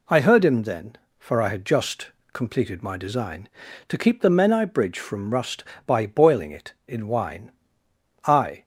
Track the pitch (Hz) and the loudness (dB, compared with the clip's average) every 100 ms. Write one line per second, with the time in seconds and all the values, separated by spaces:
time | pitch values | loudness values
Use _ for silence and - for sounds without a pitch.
0 | _ 160 139 233 180 120 107 85 104 - | _ 2 6 6 4 2 -2 -10 -12 -20
1 | _ _ - 120 104 98 101 139 - - | _ _ -4 -2 0 -4 0 0 0 -10
2 | - _ _ - 120 - 110 90 101 92 | -16 _ _ -8 -4 -2 -4 -6 -8 -8
3 | 95 123 101 76 98 - - - _ 170 | -6 -6 -6 -10 -16 -20 -20 -20 _ 0
4 | 226 233 196 175 202 226 208 - 98 - | 0 2 2 4 4 2 0 0 -2 -4
5 | - 104 101 123 117 - - - - 120 | -10 -8 -4 -4 -4 -12 -16 -16 -2 -2
6 | 104 - 160 123 76 73 - _ - 120 | 0 4 4 4 -4 -14 -18 _ -12 -10
7 | 104 120 90 95 110 _ _ _ _ _ | -4 -4 -4 -10 -18 _ _ _ _ _
8 | _ _ - 147 90 - | _ _ 2 2 2 -8